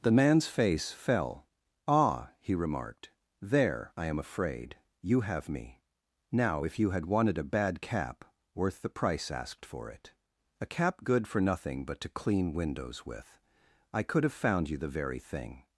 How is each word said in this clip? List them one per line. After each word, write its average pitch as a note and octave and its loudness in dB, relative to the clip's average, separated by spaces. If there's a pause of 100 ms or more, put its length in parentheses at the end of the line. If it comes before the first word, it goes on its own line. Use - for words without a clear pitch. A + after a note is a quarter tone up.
The A#2 6
man's D3 6
face F#2 2
fell. E2+ -2 (420)
"Ah," A#2 2
he - -2
remarked, D2 -4 (280)
"there, G2 2
I E2 -2
am D#2 0
afraid, C#2 -4 (260)
you A#2 4
have F#2+ -4
me. B1 -8 (500)
Now, F#2+ 2
if D#2+ -4
you G#2 4
had F2+ -2
wanted G#2 2
a D#2 -2
bad F#2+ 0
cap, C2+ -4 (320)
worth F#2 -2
the - -6
price F2 -2
asked - -8
for A1+ -10
it; - -20 (480)
a G#2 -4
cap E3+ -2
good B2 2
for G#2+ 0
nothing D#2 0
but C#2+ -6
to - -10
clean F#2 0
windows C#2+ -4
with, - -14 (520)
I G#2+ -2
could D#3+ 2
have D3 0
found F2+ 0
you D2+ -4
the D2+ -6
very C2+ -4
thing. B1 -10 (120)